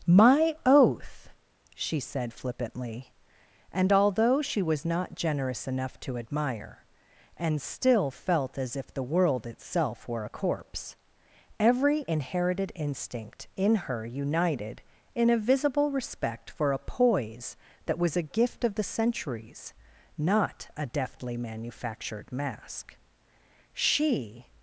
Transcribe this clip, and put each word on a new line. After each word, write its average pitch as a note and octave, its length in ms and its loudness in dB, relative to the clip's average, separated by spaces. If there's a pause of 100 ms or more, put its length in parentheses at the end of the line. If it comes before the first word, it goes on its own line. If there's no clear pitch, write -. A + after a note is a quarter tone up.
"My C4 480 8 (100)
oath!" B3+ 640 4 (460)
she - 240 -4
said, B2 340 -6
flippantly; B2 800 -6 (580)
and F#3 220 2
although G#3+ 480 4
she A3 220 -2
was D#3+ 200 0
not E3 300 -2
generous C#3 540 -2
enough C3 320 -4
to B2 180 -6
admire, B2+ 680 -6 (520)
and D#3 240 -2
still A3+ 480 2
felt D3 480 -2
as C3 180 -6
if C3+ 160 -8
the C3+ 120 -6
world C#3 420 0
itself A#2+ 640 -4
were A2+ 160 -4
a G#2 60 -8
corpse, - 680 -6 (640)
every C4 480 4
inherited F3 720 -2
instinct C3+ 800 -6
in G#3 180 4
her A#2 320 -2
united C#3 760 -2 (340)
in A#3 140 4
a A#3+ 60 4
visible C4+ 540 2
respect C3+ 580 -6
for D3 220 0
a C3+ 80 -2
poise A3 800 0 (300)
that F3 120 -2
was F3 160 2
a F3 80 2
gift A3 400 0
of A3 140 0
the G#3 80 -2
centuries, - 920 -4 (420)
not F3+ 600 0
a D3+ 100 -4
deftly B2 500 -6
manufactured A2+ 960 -8
mask. - 680 -8 (760)
She C3+ 720 -2 (160)